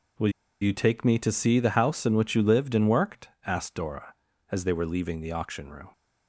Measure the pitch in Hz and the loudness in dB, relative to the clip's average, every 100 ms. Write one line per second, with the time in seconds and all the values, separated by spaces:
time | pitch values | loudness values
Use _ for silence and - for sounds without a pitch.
0 | _ _ 107 - _ _ 101 98 110 113 | _ _ -2 -2 _ _ -2 2 0 2
1 | 127 113 113 - 120 120 117 117 123 160 | 2 2 0 0 2 2 2 2 2 0
2 | 120 110 110 117 104 113 139 113 107 120 | 0 2 2 2 4 4 2 2 4 4
3 | 202 - - _ - 90 - - 80 69 | 2 -4 -20 _ -6 -4 -4 -8 -8 -8
4 | - _ _ _ _ 98 90 85 85 87 | -14 _ _ _ _ -4 -2 -2 -2 -4
5 | 85 82 80 82 80 - 69 71 - _ | -4 -6 -6 -6 -8 -10 -14 -16 -18 _
6 | _ _ | _ _